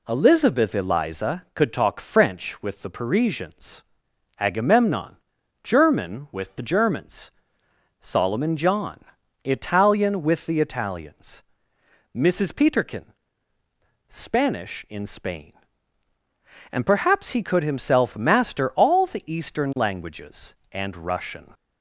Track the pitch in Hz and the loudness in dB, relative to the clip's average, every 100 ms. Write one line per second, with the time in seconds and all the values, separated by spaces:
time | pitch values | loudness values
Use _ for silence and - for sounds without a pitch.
0 | - 120 214 320 277 123 110 104 92 85 | -4 4 6 6 4 4 2 0 2 0
1 | 78 80 110 175 _ - 139 - 107 - | 0 -4 -4 -4 _ -2 -2 2 0 0
2 | - 226 143 92 - - 104 - 95 - | 0 4 4 0 -12 -8 -8 -8 -12 -8
3 | 120 190 240 139 80 _ - - _ _ | -2 0 0 -4 -10 _ -18 -18 _ _
4 | _ _ _ _ 101 98 123 226 226 123 | _ _ _ _ -2 0 4 4 4 0
5 | - - _ _ _ _ - 247 320 208 | -4 -20 _ _ _ _ 0 4 4 2
6 | 87 110 147 95 95 - 117 185 226 123 | -2 -8 -8 -8 -6 -8 -2 0 0 -2
7 | - - - _ _ _ _ _ _ _ | -8 -18 -20 _ _ _ _ _ _ _
8 | - - 92 107 156 156 170 208 143 - | -2 0 2 0 -2 0 0 0 -6 -12
9 | - _ _ _ - 131 - 180 208 208 | -20 _ _ _ -4 -4 2 4 4 4
10 | 202 202 151 165 - 156 151 127 104 90 | 0 0 0 0 0 -2 -2 -2 -6 -6
11 | 76 _ - - _ _ _ _ _ _ | -12 _ -20 -20 _ _ _ _ _ _
12 | _ - 165 175 190 - 302 - - 98 | _ 0 0 2 -4 2 2 2 -4 -10
13 | - _ _ _ _ _ _ _ _ _ | -14 _ _ _ _ _ _ _ _ _
14 | _ - - 240 277 104 90 - - 104 | _ -20 -2 0 0 -2 -8 -14 -12 -10
15 | 101 - 98 85 80 _ _ _ _ _ | -10 -8 -8 -8 -14 _ _ _ _ _
16 | _ _ _ _ _ - - - 123 196 | _ _ _ _ _ -20 -8 -4 2 2
17 | 349 392 - 247 - 180 151 135 - 127 | 4 2 0 -6 0 0 0 -4 2 4
18 | 123 113 123 226 240 - 131 - 240 359 | 4 0 2 2 2 -2 -2 2 4 4
19 | 381 - - 165 156 - 139 135 107 92 | 2 -4 -6 -8 -6 -4 -4 0 -2 -2
20 | 82 78 73 - - _ _ 95 98 87 | -10 -12 -18 -18 -20 _ _ -8 -8 -6
21 | 82 90 - 80 71 - _ _ | -4 -4 -6 -14 -18 -20 _ _